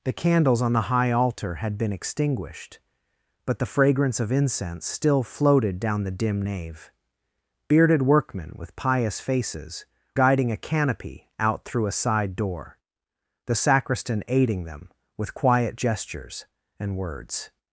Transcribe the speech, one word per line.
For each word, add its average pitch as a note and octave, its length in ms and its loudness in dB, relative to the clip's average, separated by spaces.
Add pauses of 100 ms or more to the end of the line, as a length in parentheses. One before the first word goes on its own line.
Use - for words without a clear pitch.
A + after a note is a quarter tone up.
The C3 100 -2
candles D3+ 500 2
on A#2+ 100 2
the A2+ 160 0
high B2 220 2
altar A#2+ 440 0
had G#2 220 -4
been G#2+ 160 -2
extinguished G#2 840 -4 (640)
but B2 140 -2
the B2 80 -2
fragrance C3+ 540 2
of A2 120 -2
incense A2+ 540 -2
still C#3+ 380 0
floated B2 560 2
down G#2+ 240 -2
the F#2+ 140 -6
dim G2+ 260 0
nave. F2 500 -8 (800)
Bearded D#3 320 6
workmen B2 560 2
with - 180 -12
pious B2+ 460 -2
faces D#2+ 640 -4 (280)
guiding C3 400 4
a G#2 40 -2
canopy C#3 720 -4 (100)
out G#2+ 260 0
through A2+ 220 -2
a G2 60 -2
side G#2+ 440 -2
door, F2+ 420 -6 (680)
the A#2 100 0
sacristan C3 720 0
aiding A2+ 360 2
them D#2+ 240 -14 (280)
with G#2 180 -4
quiet B2 400 2
gestures D#2 720 -6 (320)
and G2+ 180 -4
words. D2 540 -8 (220)